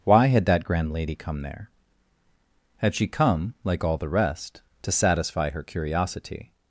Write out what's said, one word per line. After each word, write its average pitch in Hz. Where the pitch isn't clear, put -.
Why 113
had 120
that 87
grand 82
lady 78
come 73
there? 69
Had 107
she 107
come, 107
like 90
all 80
the 76
rest, 82
to -
satisfy 82
her 76
curiosity -